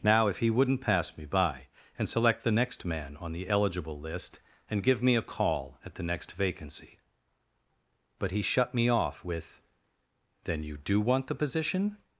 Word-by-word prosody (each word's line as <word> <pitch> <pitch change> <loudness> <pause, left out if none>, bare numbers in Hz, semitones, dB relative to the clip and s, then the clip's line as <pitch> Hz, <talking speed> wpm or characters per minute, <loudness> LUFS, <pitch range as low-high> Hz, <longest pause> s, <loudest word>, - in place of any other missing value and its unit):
Now, 110 +1 +6
if 100 - -1
he 115 -2 +3
wouldn't 130 +3 +3
pass 105 -9 +1
me 80 - -10
by 75 -5 0 0.3
and - - -1
select 115 0 +3
the 115 - +2
next 125 +2 +1
man 75 -4 -4
on 85 +1 -7
the 90 +4 -6
eligible 90 -7 0
list 80 +4 -7 0.3
and 105 -2 -1
give 130 -2 +4
me 125 -1 +5
a 115 - +3
call - - -2
at - - -11
the - - -8
next 85 0 -4
vacancy 90 -5 -4 1.2
But 95 -2 -2
he 105 +1 0
shut 125 +4 +2
me 120 0 +3
off 120 -1 +1
with: 85 -2 -7 0.8
"Then 80 -2 -3
you 75 -1 -8
do 100 +8 +1
want 130 +4 +2
the - - -2
position?" 165 +8 0
100 Hz, 180 wpm, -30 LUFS, 85-120 Hz, 1.2 s, Now